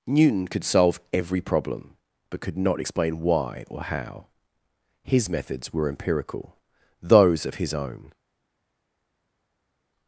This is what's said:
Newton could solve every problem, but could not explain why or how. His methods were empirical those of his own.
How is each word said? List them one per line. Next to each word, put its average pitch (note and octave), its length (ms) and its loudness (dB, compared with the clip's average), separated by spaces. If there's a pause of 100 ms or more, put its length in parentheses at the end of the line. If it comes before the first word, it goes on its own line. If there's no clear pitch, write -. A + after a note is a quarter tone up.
Newton B2 400 4
could F2+ 160 -4
solve F2+ 360 4 (140)
every F2+ 280 -2
problem, C2+ 540 -4 (340)
but - 120 -10
could E2 160 -6
not F#2 240 0
explain E2 420 -4
why D2 480 -2
or - 140 -10
how. A1 440 -8 (760)
His A#2 260 0
methods C#2+ 440 -6
were D#2 160 0
empirical C#2+ 640 -6 (460)
those F2 460 6
of - 80 -6
his D2+ 180 -4
own. C2+ 380 -8 (2000)